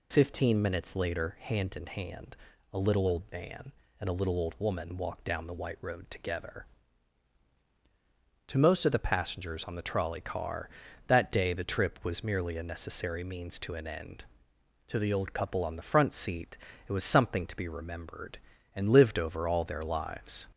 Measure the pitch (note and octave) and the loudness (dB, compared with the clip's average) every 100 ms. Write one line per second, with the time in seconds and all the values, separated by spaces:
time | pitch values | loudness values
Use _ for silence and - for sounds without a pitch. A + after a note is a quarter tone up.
0 | _ D3+ C3+ - B2+ G#2+ G#2 F2+ - F#2+ | _ 4 4 4 4 4 2 0 -2 -2
1 | F2+ E2+ E2 - - G#2+ F#2+ - E2 - | 0 0 -4 -6 -4 -2 -2 -6 -10 -8
2 | F2+ E2 - - - _ _ G2 G2 G2+ | -8 -10 -14 -18 -20 _ _ 0 2 4
3 | F#2+ E2+ - F2+ F2+ - C3 - _ _ | 2 0 -4 -12 -12 -12 -14 -18 _ _
4 | G2 F2+ F#2+ F2+ E2 - G#2+ F2+ E2+ F2+ | -4 0 0 0 -2 -2 -2 -2 -6 -6
5 | F2 - - E2 D#2+ F2 E2+ E2 F2 E2+ | -6 -6 -6 -6 -6 -8 -8 -8 -8 -10
6 | F2 - - E2 - - - _ _ _ | -12 -10 -6 -6 -8 -16 -18 _ _ _
7 | _ _ _ _ _ _ _ _ _ _ | _ _ _ _ _ _ _ _ _ _
8 | _ _ _ _ - C3+ D#3 F#3 D#3 C3+ | _ _ _ _ -4 4 4 4 2 0
9 | - F#2 F2 - F2+ D#2+ - E2+ - G#2+ | 0 0 -2 -6 -8 -8 -8 -8 -4 -2
10 | E2 E2 - F#2 E2+ E2+ - - - - | -2 -4 -6 -6 -4 -6 -10 -16 -20 -20
11 | - B2+ G#2+ G#2 F#2 F2+ F2 - F#2 - | 4 4 6 2 2 0 -2 0 0 0
12 | F#2 E2+ A2 F#2+ F2 E2 E2+ D#2+ - - | -4 -4 -2 -2 -2 -4 -4 -2 0 0
13 | F2+ E2+ F2+ F2+ F2 - - E2 D#2 D#2 | 0 -4 -6 -8 -6 -4 -4 -6 -6 -8
14 | D#2+ - - - _ _ _ _ - A#2 | -10 -16 -18 -20 _ _ _ _ -6 -2
15 | G#2 G2+ F#2+ - G#2 F#2+ E2 E2 - D3+ | 0 0 -2 -4 -2 -2 -2 -6 2 4
16 | C3+ - - E2+ F2 - - - - F#2+ | 4 2 0 -2 -8 -14 -18 -20 -4 2
17 | - C#3+ A#2+ G2 E2+ - F2 D#2 E2 E2+ | 6 8 6 0 -4 -6 -6 -6 -8 -10
18 | D#2+ - - - - - _ G#2 G2+ C3 | -10 -12 -12 -14 -20 -20 _ -2 8 10
19 | A#2+ F#2 E2 D#2+ E2 F2 E2+ D2+ D#2+ D#2+ | 10 4 -2 -2 0 0 0 -4 -2 -2
20 | D#2 - - - - | -4 -8 -4 -6 -4